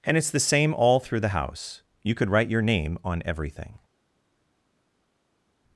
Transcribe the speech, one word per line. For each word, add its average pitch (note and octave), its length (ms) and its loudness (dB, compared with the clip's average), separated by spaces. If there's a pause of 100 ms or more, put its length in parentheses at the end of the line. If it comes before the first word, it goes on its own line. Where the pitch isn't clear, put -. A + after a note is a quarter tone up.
And D#3+ 140 0
it's D#3 140 -2
the D3 80 0
same D3+ 340 2
all B2 260 4
through A#2+ 200 -2
the G#2+ 100 0
house. D#2+ 540 -6 (220)
You A2+ 120 0
could A2+ 140 0
write G#2+ 200 2
your A2+ 120 2
name E2+ 420 0
on F2 220 -4
everything. D#2+ 540 -8 (2000)